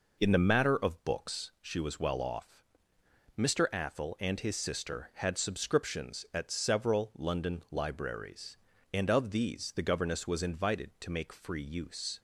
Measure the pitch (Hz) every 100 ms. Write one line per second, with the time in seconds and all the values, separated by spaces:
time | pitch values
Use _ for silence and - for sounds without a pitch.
0 | _ _ 101 92 92 113 139 139 95 82
1 | - - - - - _ - 87 76 -
2 | 76 65 64 58 - - _ _ _ _
3 | _ _ - - 107 - 170 98 73 -
4 | 76 - 95 95 107 - - 76 - 62
5 | - - 95 92 - 92 - 151 - -
6 | 64 - - 85 - - - 107 117 107
7 | 110 - 78 87 87 85 - 76 73 65
8 | 67 57 50 - - - _ _ _ 95
9 | 98 123 117 107 113 - - - 87 87
10 | 85 82 - 85 90 82 98 110 - _
11 | - 82 80 - - 80 71 85 76 -
12 | - -